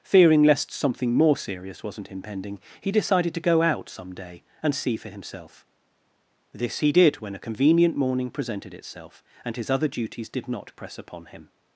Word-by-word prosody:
Fearing 165 -6 +7
lest 150 -1 +4
something 125 -3 -2
more 150 +2 +4
serious 95 -2 -9
wasn't - - -9
impending, 100 +1 -9 0.2
he 195 - -3
decided 185 -5 +1
to 170 - -4
go 165 -1 +3
out 165 -2 0
some 95 0 -12
day 90 -2 -14 0.2
and 150 -2 +1
see 125 -4 -2
for 110 - -13
himself. 100 -2 -14 0.9
This 120 0 -5
he 150 -1 +3
did 175 -5 +5
when 100 -2 -8
a - - -12
convenient 160 +9 +3
morning 130 -2 -1
presented 120 -8 -7
itself - - -15 0.2
and 120 -1 -5
his 120 0 -7
other 135 +4 +1
duties 115 -3 -7
did 130 +1 -7
not 120 -4 -8
press - - -13
upon - - -14
him. - - -19
130 Hz, 185 wpm, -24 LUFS, 105-155 Hz, 0.9 s, Fearing